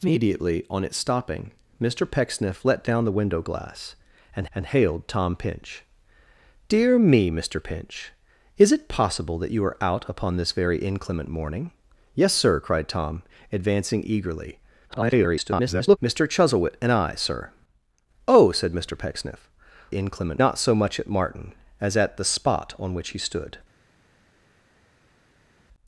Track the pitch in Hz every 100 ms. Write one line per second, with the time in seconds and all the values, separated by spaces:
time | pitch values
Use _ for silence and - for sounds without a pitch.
0 | 185 160 110 92 87 85 - 98 95 -
1 | - 123 - 80 - _ _ _ 117 -
2 | 180 - 123 - 98 92 131 - - 117
3 | 113 98 101 85 82 - - - - -
4 | _ _ _ - 92 98 87 139 98 80
5 | - 107 90 87 104 - - - _ _
6 | _ _ _ _ _ _ _ 214 240 247
7 | 202 123 90 80 - 80 - 82 - -
8 | - _ _ _ _ - 214 302 - -
9 | 104 - 80 82 87 113 98 - 95 90
10 | - 92 98 90 85 - 87 85 98 98
11 | - 85 69 80 78 85 170 _ _ _
12 | _ - 185 - 123 78 - 82 76 92
13 | 78 80 - - - 104 98 101 95 110
14 | - 107 90 80 - - _ _ _ -
15 | 117 127 87 78 - 98 123 90 131 202
16 | 117 - 151 - 165 113 85 - 120 117
17 | 80 - - 64 - _ _ _ _ _
18 | _ _ - 247 107 - 90 85 - -
19 | - - - - _ _ - - - 98
20 | 95 - 87 76 127 - - 110 101 -
21 | - 98 90 - 87 - _ _ 101 104
22 | 98 - 95 - 139 98 - - 95 90
23 | - - - 80 - - _ _ _ _
24 | _ _ _ _ _ _ _ _ _ _
25 | _ _ _ _ _ _ _ _